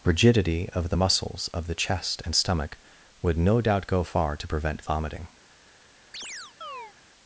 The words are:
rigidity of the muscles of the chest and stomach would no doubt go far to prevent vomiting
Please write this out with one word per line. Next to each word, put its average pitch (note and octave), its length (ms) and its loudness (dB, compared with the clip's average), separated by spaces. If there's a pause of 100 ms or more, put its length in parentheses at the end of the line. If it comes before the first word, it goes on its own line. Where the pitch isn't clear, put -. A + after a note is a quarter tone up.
rigidity F2+ 680 4
of E2+ 160 -2
the - 80 0
muscles - 580 0
of E2 140 -6
the E2 80 -4
chest - 480 -4
and E2 120 -4
stomach D#2 420 0 (460)
would G#2 140 2
no G2 240 4
doubt G#2 260 2
go F#2 160 2
far D#2 340 0
to - 100 -10
prevent D2+ 360 -4
vomiting D#2 480 -4 (2000)